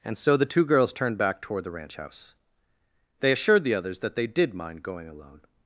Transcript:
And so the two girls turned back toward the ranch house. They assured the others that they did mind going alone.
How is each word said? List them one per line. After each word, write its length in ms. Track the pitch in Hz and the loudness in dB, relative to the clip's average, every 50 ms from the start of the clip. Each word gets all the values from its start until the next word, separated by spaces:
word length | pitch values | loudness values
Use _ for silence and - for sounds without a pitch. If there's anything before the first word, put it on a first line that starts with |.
| _ | _
And 140 | 113 110 | -8 -8
so 180 | - - 151 143 | 0 2 2 4
the 100 | 135 139 | 4 2
two 200 | - - 175 165 | 2 2 0 4
girls 280 | 143 151 135 127 - - | 4 4 4 4 2 0
turned 240 | - 131 120 110 | -4 -4 -4 0
back 240 | 101 104 95 95 _ | 0 0 0 0 _
toward 220 | - - 107 95 87 | -8 -6 -6 -6 -6
the 80 | 92 | -6
ranch 260 | 85 82 78 76 - | -10 -10 -12 -12 -12
house. 380 | - 76 76 - - - - _ _ _ _ _ _ _ _ _ _ _ _ _ _ _ _ _ _ | -14 -14 -14 -14 -18 -20 -20 _ _ _ _ _ _ _ _ _ _ _ _ _ _ _ _ _ _
They 120 | 135 135 | 2 2
assured 320 | 135 - - - 214 208 156 | 2 2 4 4 4 6 6
the 120 | 127 110 | 2 0
others 240 | 95 87 95 92 - | 0 -2 -4 -6 -4
that 160 | - 107 - | -6 -4 -4
they 120 | - 117 | -4 -4
did 260 | 113 107 175 180 131 98 | -2 0 0 0 0 -2
mind 280 | 90 82 82 82 80 | -10 -10 -10 -12 -12
going 260 | 80 98 92 87 82 | -10 -10 -10 -10 -12
alone. 340 | 80 78 76 73 69 71 73 _ _ _ _ _ | -14 -16 -18 -20 -20 -20 -20 _ _ _ _ _